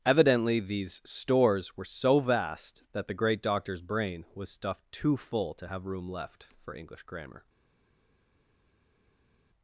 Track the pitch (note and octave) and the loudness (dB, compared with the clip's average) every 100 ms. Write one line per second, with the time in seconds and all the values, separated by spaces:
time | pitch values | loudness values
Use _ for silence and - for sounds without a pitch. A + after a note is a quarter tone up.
0 | B2+ C#3 C#3 B2 A#2 A#2 F#2+ G#2 F#2 - | 4 6 8 6 4 0 0 -4 -4 -8
1 | - - - C3 A#2+ G2 - - F#2+ - | -12 -12 2 6 6 4 -2 -12 -12 0
2 | C3 C#3+ B2+ A#2+ E2 D#2 - - _ G#2 | 4 4 4 0 0 -6 -14 -20 _ -8
3 | - F#2+ A2 G#2+ A2 G2+ - F2+ F2 G#2+ | -6 -2 0 0 0 0 -2 -8 -4 -4
4 | G2+ E2+ - - F#2+ - G2+ F#2+ _ - | -2 -6 -12 -12 -10 -6 -6 -6 _ -4
5 | D3+ C3+ - A#2 E2+ D#2 F2 F#2+ F#2 F#2+ | -2 -2 -2 -4 -2 -6 -10 -8 -6 -6
6 | F2+ F#2 - _ - _ - - E2 - | -6 -8 -10 _ -20 _ -14 -14 -14 -18
7 | - E2+ C#2+ - _ _ _ _ _ _ | -14 -12 -12 -18 _ _ _ _ _ _
8 | _ _ _ _ _ _ _ _ _ _ | _ _ _ _ _ _ _ _ _ _
9 | _ _ _ _ _ _ | _ _ _ _ _ _